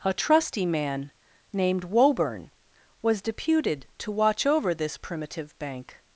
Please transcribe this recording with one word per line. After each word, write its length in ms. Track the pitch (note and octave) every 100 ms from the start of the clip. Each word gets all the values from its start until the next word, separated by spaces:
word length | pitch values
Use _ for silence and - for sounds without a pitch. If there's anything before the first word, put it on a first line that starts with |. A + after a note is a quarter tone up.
A 120 | F#3+
trusty 500 | F#3 - D#4 - -
man, 460 | F3+ D#3+ D3 C#3 C#3+ _ _ _ _
named 300 | G3 F#3 F#3
Woburn, 680 | F3 G#3+ C#4 A#3 C#3+ G#2+ C#3 _ _ _ _ _
was 180 | A3+ G#3+
deputed 640 | A3+ - - D#4+ A#3+ C#3+ - -
to 120 | -
watch 360 | G#3 G#3+ G#3+ C#4
over 260 | D#4 G#3+
this 240 | D#3+ D#3 -
primitive 600 | - D#3+ D3+ - D3+ _
bank. 420 | C#3+ C3 C3 - _